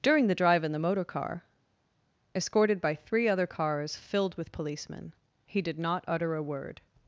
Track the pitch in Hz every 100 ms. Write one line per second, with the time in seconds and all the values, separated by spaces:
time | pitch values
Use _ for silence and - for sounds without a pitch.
0 | 269 302 220 180 180 175 156 151 165 196
1 | 175 147 - 175 _ _ _ _ _ _
2 | _ _ _ 185 - 220 214 196 156 151
3 | - 226 233 190 180 - 156 147 151 -
4 | - 202 190 175 165 - 151 147 - -
5 | 165 - _ _ _ 202 165 156 165 180
6 | - 165 165 156 151 139 - - _ _